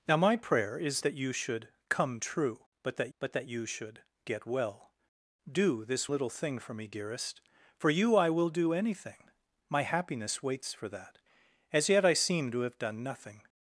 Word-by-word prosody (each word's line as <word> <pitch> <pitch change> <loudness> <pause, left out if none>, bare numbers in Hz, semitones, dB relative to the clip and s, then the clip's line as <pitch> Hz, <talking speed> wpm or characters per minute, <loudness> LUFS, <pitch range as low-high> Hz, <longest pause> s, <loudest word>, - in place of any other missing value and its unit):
Now 155 -1 +7
my 200 +7 +7
prayer 225 - +1
is 145 -5 -1
that 145 - +1
you 130 -2 -3
should 115 -2 -3 0.2
"come 125 -6 +1
true," - - -2 0.2
but - - -4
that - - -2
but - - -5
that - - -3
you 120 -1 -5
should 110 0 -8 0.2
get - - -5
well. - - -3 0.6
Do 175 - +2
this 130 +4 -1
little 140 -4 0
thing 145 -3 -4
for 120 +2 -11
me, 110 0 -9
dearest! 105 +3 -6 0.3
For 160 - +3
you 210 +8 +5
I 175 -5 +7
will 170 +1 +3
do 165 0 +2
anything: 205 +3 -3 0.4
my 145 0 +3
happiness 150 - -2
waits 130 -1 -3
for - - -9
that. - - -14 0.5
As 150 0 +5
yet 200 0 +7
I 175 -3 +8
seem 155 -5 +3
to 120 - -1
have 125 0 -3
done 115 -1 -4
nothing. 105 -5 -10
140 Hz, 190 wpm, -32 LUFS, 115-170 Hz, 0.6 s, I